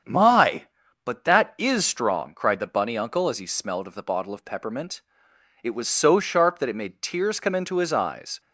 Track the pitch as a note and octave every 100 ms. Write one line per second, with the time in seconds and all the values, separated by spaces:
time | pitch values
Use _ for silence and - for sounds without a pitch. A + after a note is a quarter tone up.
0 | - E3 A3 A#3+ B2 - - _ _ _
1 | - A#2+ - F#3+ - - A#3+ B3 - -
2 | A2 F2+ C2+ - A2+ G2 G2+ G#2 G#2+ A2+
3 | A2+ F3 F3+ G#2 F2+ - G2 F#2 F#2 G2+
4 | F#2+ F#2 F#2 G2+ - G2 A2+ A#2+ F3 -
5 | _ _ _ _ _ _ A#2+ A2 A2+ -
6 | D3+ F#3+ F#3+ F3+ E3+ F3 B2+ G#2 G2+ _
7 | - F3 G3+ G#3 G3+ F#3 F3+ F3+ E3+ C3+
8 | F2 B1 G1+ - _